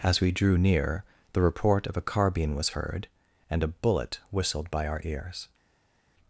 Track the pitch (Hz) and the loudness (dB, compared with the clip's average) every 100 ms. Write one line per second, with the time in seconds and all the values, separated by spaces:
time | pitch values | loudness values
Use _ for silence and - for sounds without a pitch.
0 | 95 87 90 90 98 90 92 85 71 82 | 2 2 2 4 4 4 4 4 0 -4
1 | - _ _ 98 87 - 107 101 - - | -8 _ _ 2 2 4 2 2 0 -6
2 | - 104 98 90 76 73 - - - 92 | -4 0 2 2 -2 -2 -4 -4 -6 -8
3 | - _ _ _ _ 82 80 82 117 87 | -10 _ _ _ _ -2 -2 0 0 0
4 | 62 - _ 98 90 76 78 76 76 78 | -2 -12 _ -4 -2 -4 -6 -4 -4 -4
5 | 80 73 85 - - _ _ _ _ _ | -6 -6 -8 -14 -16 _ _ _ _ _
6 | _ _ | _ _